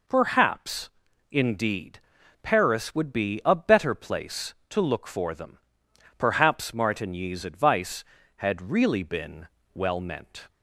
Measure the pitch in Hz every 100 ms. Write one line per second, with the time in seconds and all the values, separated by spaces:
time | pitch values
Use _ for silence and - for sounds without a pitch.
0 | _ 262 240 175 113 - - - - _
1 | _ _ _ 143 123 101 113 98 - -
2 | _ _ _ _ - 220 165 113 - 156
3 | 156 117 101 107 - 175 - 214 147 107
4 | - 87 76 - - - _ 214 170 120
5 | - 101 87 78 82 - _ _ _ _
6 | - _ 120 - 156 147 - 113 110 104
7 | 101 90 92 90 87 78 147 107 92 -
8 | - _ _ _ 101 87 90 208 247 110
9 | 82 85 78 78 85 _ _ - 92 90
10 | 90 76 - - - _